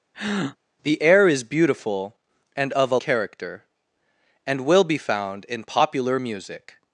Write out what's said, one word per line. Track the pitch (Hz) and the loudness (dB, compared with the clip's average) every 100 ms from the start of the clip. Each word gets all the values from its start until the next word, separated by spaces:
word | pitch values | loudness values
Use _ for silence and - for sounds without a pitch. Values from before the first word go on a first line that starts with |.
| _ - 208 202 - - _ _ | _ -12 -6 -4 -6 -10 _ _
The | 147 151 | -4 0
air | 151 196 196 | 4 6 6
is | 139 | 2
beautiful, | 113 147 165 127 110 98 98 _ _ _ _ - | -2 0 2 0 -4 -6 -8 _ _ _ _ -6
and | 135 | -2
of | 139 135 | 0 2
a | |
character; | 127 156 120 98 - 90 90 _ _ _ _ _ _ _ _ | 0 0 -2 -4 -10 -14 -14 _ _ _ _ _ _ _ _
and | - 135 | -6 -4
will | 131 185 | 4 4
be | 170 147 | 4 -2
found | - 104 98 98 | -2 -4 -6 -10
in | 95 120 | -12 -12
Popular | 107 120 151 135 123 131 | -4 0 0 0 -2 -4
Music. | 127 101 - 80 - _ _ | -4 -10 -12 -18 -20 _ _